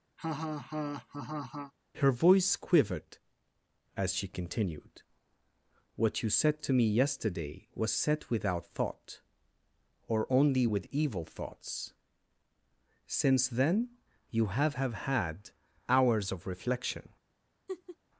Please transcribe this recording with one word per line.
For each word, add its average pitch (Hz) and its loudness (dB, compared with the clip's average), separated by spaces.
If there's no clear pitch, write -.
Her 139 4
voice 180 4
quivered, 101 0
as 95 0
she - -6
continued, 90 -6
'What 113 0
you 117 0
said 151 2
to 135 2
me 123 6
yesterday 104 0
was - -2
said - -2
without 98 -2
thought, - -6
or 110 0
only 131 4
with 104 0
evil 135 -2
thoughts. - -10
Since 135 2
then 165 2
you 113 2
have 135 0
have 127 -2
had 98 -2
hours 120 2
of 90 -8
reflection. - -4